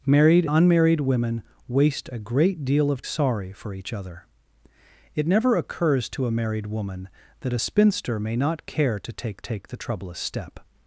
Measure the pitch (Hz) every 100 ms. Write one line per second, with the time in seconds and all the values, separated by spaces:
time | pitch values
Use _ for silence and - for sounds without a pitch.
0 | - 143 151 175 160 151 175 170 165 160
1 | 135 127 117 117 - _ - 127 151 -
2 | - 120 104 123 180 170 131 143 143 135
3 | - - 139 110 92 95 107 95 - 107
4 | 92 85 _ _ _ _ _ _ _ _
5 | _ - 147 196 247 202 - - 165 135
6 | - - 127 117 110 110 104 110 101 92
7 | 95 _ - _ 131 120 - - 214 -
8 | - 107 107 117 143 165 - - 139 104
9 | - - 113 101 - 107 - - - 104
10 | 92 85 - 117 87 - - _